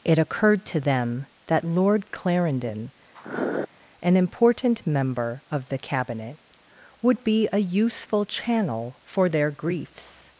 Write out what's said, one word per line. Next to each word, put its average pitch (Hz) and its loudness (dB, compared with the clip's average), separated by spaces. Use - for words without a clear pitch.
It 160 4
occurred 208 2
to - -2
them 131 0
that 160 2
Lord 190 2
Clarendon, 135 -2
an 180 4
important 233 2
member 131 -2
of 135 -4
the 135 -2
Cabinet, 123 -6
would 240 2
be 220 2
a 202 0
useful 208 0
channel 131 -2
for 185 0
their 156 2
griefs. - -8